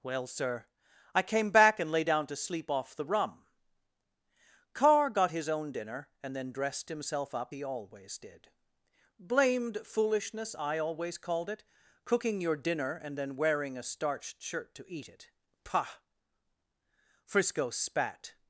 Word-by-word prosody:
Well 130 -1 -4
sir 120 -2 -4 0.5
I 185 - +6
came 220 +1 +1
back 215 -1 +10
and 165 -3 -2
lay 160 0 +3
down 155 -2 +2
to 145 0 -7
sleep 165 -2 -4
off 135 -2 -2
the 150 - -5
rum. 210 +5 -1 1.3
Carr 295 -1 +7
got 190 -6 +3
his 160 -1 -4
own 155 -2 -2
dinner, 125 +5 -8 0.2
and 135 -1 -7
then 130 -1 -6
dressed 140 +1 -3
himself 145 -2 -5
up 120 +4 -5
he 145 0 -9
always 105 -7 -8
did. - - -20 0.7
Blamed 245 +2 +2
foolishness 220 0 -1
I 150 +1 -2
always 165 +2 -3
called 170 +2 -3
it. 215 0 -7 0.4
Cooking 235 -5 0
your 165 -3 +1
dinner 150 -3 -2
and 145 -1 -10
then 140 -1 -5
wearing 145 -3 +1
a 125 - -9
starched - - -4
shirt - - -6
to - - -14
eat - - -10
it. - - -21 0.3
Pah!" - - 0 1.4
Frisco - - +2
spat. - - -2
155 Hz, 150 wpm, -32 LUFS, 140-210 Hz, 1.4 s, back